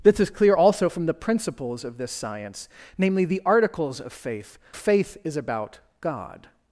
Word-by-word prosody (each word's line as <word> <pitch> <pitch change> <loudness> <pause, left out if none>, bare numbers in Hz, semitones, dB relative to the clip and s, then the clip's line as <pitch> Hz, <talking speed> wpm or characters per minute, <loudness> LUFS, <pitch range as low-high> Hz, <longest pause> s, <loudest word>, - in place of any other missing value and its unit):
This 210 0 +8
is 200 - +3
clear 205 -2 +5
also 200 -3 +5
from 170 0 -5
the 160 - +1
principles 145 - -3
of 120 - -10
this 125 -1 -7
science, 105 -5 -8 0.3
namely, 190 -1 +3
the 190 +2 -2
articles 185 - +2
of 125 - -12
faith, 110 -3 -10 0.2
faith 200 -1 +1
is 160 -2 -6
about 115 -7 -5 0.2
God. - - -8
165 Hz, 170 wpm, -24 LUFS, 120-200 Hz, 0.3 s, This